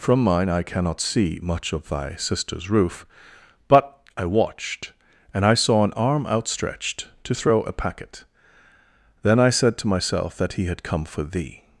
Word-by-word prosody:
From 125 0 +3
mine, 90 -3 +2
I 85 0 0
cannot 85 -3 -3
see - - 0
much 85 -1 -4
of - - -6
thy 70 -2 -6
sister's 95 +4 -4
roof, 100 -6 +1 0.6
but 140 0 +6 0.2
I 95 - -3
watched, 85 - -2 0.4
and 100 +1 0
I 105 - +8
saw 115 -2 +4
an 105 - 0
arm 140 +6 0
outstretched, 110 +2 -3
to - - -3
throw 110 -1 +3
a - - -8
packet. - - -8 1.0
Then 110 +4 +5
I 125 0 +7
said 120 -2 +3
to 115 - -4
myself 90 -3 -1
that - - -2
he 95 - -3
had 90 -1 -5
come 80 -3 -4
for 80 - -7
thee. 80 +3 -8
100 Hz, 175 wpm, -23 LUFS, 85-115 Hz, 1.0 s, I